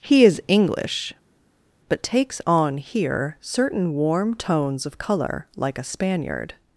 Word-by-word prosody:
He 275 -4 +8
is 195 -8 +6
English, 200 +2 +2 0.8
but - - -1
takes 255 +2 0
on 155 -4 +3
here 145 - -3
certain 200 - -1
warm 165 +9 +1
tones 145 -10 -1
of 145 - -9
color 205 -2 -3
like 135 -1 -3
a 125 - -7
Spaniard. 155 - -4
170 Hz, 135 wpm, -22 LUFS, 140-210 Hz, 0.8 s, He